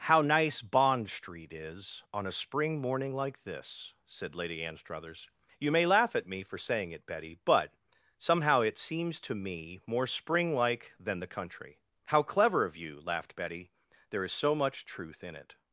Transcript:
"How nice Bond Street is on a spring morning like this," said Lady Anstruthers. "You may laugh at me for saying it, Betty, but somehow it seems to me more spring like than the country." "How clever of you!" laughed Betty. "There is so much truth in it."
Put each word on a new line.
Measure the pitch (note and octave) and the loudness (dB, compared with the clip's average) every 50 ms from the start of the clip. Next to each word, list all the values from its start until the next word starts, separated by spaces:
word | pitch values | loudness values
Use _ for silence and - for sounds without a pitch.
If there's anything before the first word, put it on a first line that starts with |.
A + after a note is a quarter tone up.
| - | 6
"How | - D#3+ D#3+ D3 | 8 6 8 8
nice | D3 D3+ D#3+ D#3+ D#3 - - A#2 | 6 4 4 4 2 0 -4 -6
Bond | G2+ - C3 C3+ C3+ C3 B2 G#2+ F#2+ | 2 4 6 6 6 4 2 0 -4
Street | - - - - F2 E2+ E2 D#2 D#2+ | -8 -10 -10 -12 -12 -14 -14 -12 -10
is | D#2+ D#2 D#2 E2 G2 F#2+ - - - - _ | -10 -8 -8 -10 -10 -12 -12 -12 -14 -14 _
on | - G#2 G2 | -6 -4 -4
a | F#2+ | -2
spring | F2+ - - _ - C#3+ D3+ D#3+ D#3+ D3 | -4 -4 -6 _ -2 0 0 0 0 -2
morning | C3 B2 C3 C3 C3+ C3+ C3 | 0 0 0 0 -2 -2 -2
like | C3+ C3+ C#3 C3 _ _ | -4 -4 -4 -6 _ _
this," | G2+ E2 C2+ - - - - - - _ _ _ | -10 -10 -10 -10 -12 -14 -14 -14 -16 _ _ _
said | _ - - F#2 D#2 C#2+ | _ -12 -10 -10 -8 -4
Lady | E2+ F2 E2+ E2+ D#2+ E2 | -4 -4 -4 -4 -4 -6
Anstruthers. | E2 D#2+ D2+ - - E2+ D#2 D#2+ E2 D#2+ - - - _ _ _ _ - _ | -6 -8 -10 -10 -10 -10 -10 -8 -12 -14 -14 -18 -20 _ _ _ _ -10 _
"You | C#3+ D3 | 0 2
may | D3+ E3 E3+ | 2 4 4
laugh | E3+ F#3+ G#3+ A#3+ A3+ - | 6 6 4 4 4 0
at | A#2 - | -2 -2
me | F2+ F#2+ F#2+ | -2 -8 -8
for | F#2+ - - | -6 -8 -10
saying | F2+ - - B2 A2 F#2+ E2+ | -8 -2 0 0 0 0 -4
it, | E2 D2+ _ | -8 -12 _
Betty, | - E2+ D#2 D#2 D#2+ E2 - _ | -8 -8 -8 -8 -10 -14 -4 _
but | F3 D#3 G2+ D#2 D2+ _ _ _ _ _ _ _ _ _ | 6 6 6 6 0 _ _ _ _ _ _ _ _ _
somehow | _ - - E3+ E3+ D3 D3+ C#3+ B2+ | _ 2 2 4 4 6 6 6 6
it | A2+ A2 G#2 - | 6 4 0 -2
seems | - - D#3+ E3 E3+ E3+ D#3 - | -8 -6 -4 -4 -4 -4 -4 -6
to | - - A#2+ | -6 -6 -6
me | G2+ G2 F#2+ F2+ E2 D#2+ E2 F2+ F#2 _ | -4 -4 -4 -6 -6 -8 -12 -14 -14 _
more | - A2+ B2 B2+ | -2 0 0 0
spring | B2 - - _ - E3 E3+ F3 E3+ D3+ | 0 -2 -6 _ 0 2 2 2 2 2
like | B2+ A#2+ A#2+ A#2+ A#2+ - - - _ | 2 2 2 2 -2 -6 -20 -20 _
than | F#2 G#2 G2 F2+ | -4 -2 -2 -2
the | F2+ F2+ - | -4 -6 -6
country." | G2+ F#2 E2+ - - - C2+ D2+ _ _ _ _ _ _ | -8 -6 -6 -10 -14 -16 -18 -18 _ _ _ _ _ _
"How | - D3+ D3+ D3 | 2 2 2 2
clever | - - G3 G#3 A#3 F#3+ D3 G#2+ | 4 2 4 4 4 4 2 0
of | F2 C#2+ | 0 -2
you!" | D#2+ E2+ D#2 D2 D2 | -8 -10 -10 -10 -8
laughed | D#2 F2 E2+ E2 - - - | -4 -4 -4 -4 -4 -8 -8
Betty. | - F2 E2 E2+ F2 F2+ _ _ _ _ _ _ _ _ _ | -6 -6 -6 -6 -10 -12 _ _ _ _ _ _ _ _ _
"There | - G2+ F#2 | -4 -4 -2
is | F2+ | -2
so | - - - D3 D3+ | -2 0 2 2 2
much | D3+ C#3 C3+ - - - | 2 0 -2 -2 -6 -14
truth | - - - F2 D#2+ D2+ - | -12 -10 -10 -10 -10 -10 -12
in | - F2+ D#2 | -12 -12 -12
it." | D2 C#2 - - _ _ _ | -12 -16 -18 -20 _ _ _